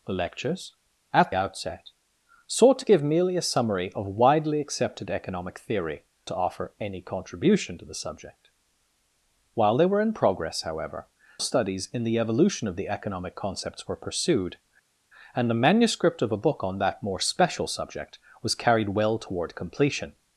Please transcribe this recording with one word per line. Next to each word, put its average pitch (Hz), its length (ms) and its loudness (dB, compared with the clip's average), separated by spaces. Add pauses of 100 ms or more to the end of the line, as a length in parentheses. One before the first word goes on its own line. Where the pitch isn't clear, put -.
The 104 60 -4
lectures, 95 600 -4 (400)
at 175 220 4
outset, - 560 -4 (560)
sought 262 320 6
to - 60 -14
give 175 180 6
merely 175 340 2
a 160 60 0
summary 101 500 0
of 104 140 -6
widely 147 540 4
accepted 110 500 -4
economic 92 480 -6
theory, 85 460 -4 (220)
to - 80 -6
offer 90 460 -4
any 95 220 -8
contribution 95 760 0
to - 80 -18
the 73 100 -16
subject. - 540 -14 (1040)
While 110 240 4
they 165 80 6
were 202 160 2
in 220 140 0
progress, 85 480 0
however, 78 460 -8 (320)
studies 95 500 -2
in 120 140 -4
the 113 140 2
evolution 113 500 2
of 87 80 -6
the 95 100 -4
economic 98 480 -6
concepts - 520 -8
were 92 100 -6
pursued, - 600 -2 (760)
and 120 160 0
the 113 40 2
manuscript 180 680 2
of 110 80 0
a 107 120 -4
book - 200 0
on 95 160 -4
that 98 240 0
more 95 180 -4
special - 460 0
subject - 520 -8 (240)
was 117 120 -2
carried 110 360 2
well 107 280 2
toward 87 380 -6
completion. 92 580 -2 (220)